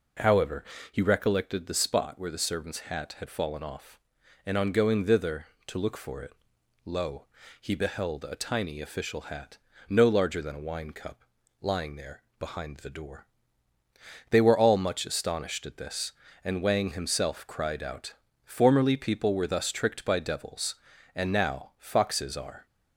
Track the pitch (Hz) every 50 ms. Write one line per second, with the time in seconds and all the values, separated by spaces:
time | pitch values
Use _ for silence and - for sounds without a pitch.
0 | _ _ _ - - 110 107 98 82 71 76 69 - - - - - - _ -
1 | 95 98 101 - - 110 98 95 92 _ - 92 87 - - - - - - 104
2 | - 76 - - 92 87 78 82 - - 87 82 76 82 78 - - - 82 80
3 | 73 - - - - - - - 85 76 76 76 78 76 69 - - - - _
4 | _ _ _ _ _ _ - _ _ 98 98 101 101 101 92 110 107 110 110 104
5 | 95 98 113 104 92 82 78 78 - _ _ _ _ - - 92 92 110 - -
6 | - - 65 69 - - _ _ _ _ _ _ _ _ _ _ _ 85 87 90
7 | 90 78 69 - - _ _ - - - - _ - - 101 78 98 92 - -
8 | 98 87 78 71 - - - - - - 127 113 101 82 73 73 73 - - -
9 | 80 - - 78 - - 76 71 73 _ - _ _ _ _ - - - 98 110
10 | 120 120 107 101 92 85 78 87 73 73 71 73 73 80 82 82 80 78 - -
11 | - - - _ _ _ _ _ _ _ _ _ - 98 95 90 80 76 71 71
12 | 69 67 67 - _ _ _ _ - - - 87 80 76 71 - - 69 69 78
13 | 78 69 67 - _ _ _ _ _ _ _ _ _ _ _ _ _ _ _ _
14 | - - - - - _ - 113 113 113 113 95 113 117 107 95 92 90 87 -
15 | - - - - - 90 85 82 - - - - - - - - - 67 - -
16 | - - _ _ - - - - _ 92 95 90 85 101 101 101 98 92 78 90
17 | 85 80 - - 98 82 78 - - - - - 78 78 78 - 71 69 - -
18 | - - - _ _ _ _ _ _ - - - 117 127 139 139 131 135 135 135
19 | - - 107 - - 107 98 95 92 82 90 85 - - - - - 113 - -
20 | - - 95 90 78 87 98 - - - - - - - - _ _ - - -
21 | - _ _ - 92 92 95 104 95 76 67 69 - - _ _ - - - 117
22 | 104 - - - 73 67 - 71 62 - - - - _ _ _ _ _ _